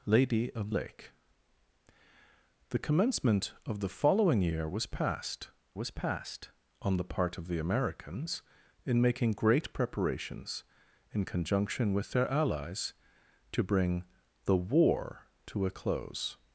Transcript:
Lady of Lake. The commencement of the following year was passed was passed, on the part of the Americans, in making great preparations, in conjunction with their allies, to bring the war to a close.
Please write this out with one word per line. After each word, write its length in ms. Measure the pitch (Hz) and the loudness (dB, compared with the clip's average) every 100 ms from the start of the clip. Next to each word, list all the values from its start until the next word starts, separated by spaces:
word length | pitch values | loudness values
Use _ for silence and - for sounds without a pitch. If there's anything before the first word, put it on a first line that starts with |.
| - | 4
Lady 440 | 110 131 113 123 | 4 6 2 0
of 160 | 113 104 | -4 -2
Lake. 440 | 101 - - - _ _ _ _ _ _ _ _ _ _ - - _ _ _ _ | -2 -4 -12 -20 _ _ _ _ _ _ _ _ _ _ -20 -20 _ _ _ _
The 100 | 123 | -4
commencement 760 | - 151 240 - 123 104 - - | 2 2 2 2 2 2 0 -10
of 160 | - 104 | -8 -4
the 80 | 101 | -4
following 540 | - 147 202 196 117 | 2 2 4 4 4
year 260 | 87 80 78 | 2 0 -2
was 160 | 95 | -4
passed 640 | - - 143 80 - - - _ _ | -6 -4 -2 -2 -8 -12 -16 _ _
was 140 | 95 117 | -10 -8
passed, 600 | - 160 101 - - - _ _ _ | -6 -4 -6 -8 -16 -18 _ _ _
on 160 | 98 92 | 0 0
the 80 | |
part 340 | 90 - 90 - | 0 -2 -2 -2
of 100 | 85 | -4
the 100 | 85 | -2
Americans, 840 | 80 113 113 - - 92 160 - _ _ _ _ | 0 0 -2 -6 -10 -8 -6 -8 _ _ _ _
in 180 | - 120 | 0 2
making 300 | 123 120 117 | 2 2 0
great 400 | 104 110 131 - | 2 4 4 0
preparations, 880 | - 120 - 85 67 - 55 - - _ _ _ _ _ | -4 -4 0 0 -2 -6 -10 -10 -12 _ _ _ _ _
in 120 | 107 | -4
conjunction 680 | 92 90 82 98 101 - 110 | -2 -2 2 2 0 -2 0
with 200 | 98 - | 0 0
their 180 | 127 127 | -2 0
allies, 640 | 139 147 76 73 92 - - _ _ _ _ _ | 0 0 -2 -4 -8 -10 -12 _ _ _ _ _
to 140 | - | -4
bring 400 | 95 98 90 87 87 _ _ _ | 2 2 4 0 -4 _ _ _
the 120 | - 95 | 2 2
war 680 | 90 147 143 69 - - - _ - | 4 4 6 4 -4 -12 -20 _ -8
to 200 | 104 95 | -2 -2
a 60 | |
close. 640 | - 107 73 55 - - - _ | -2 -2 -2 -4 -8 -10 -10 _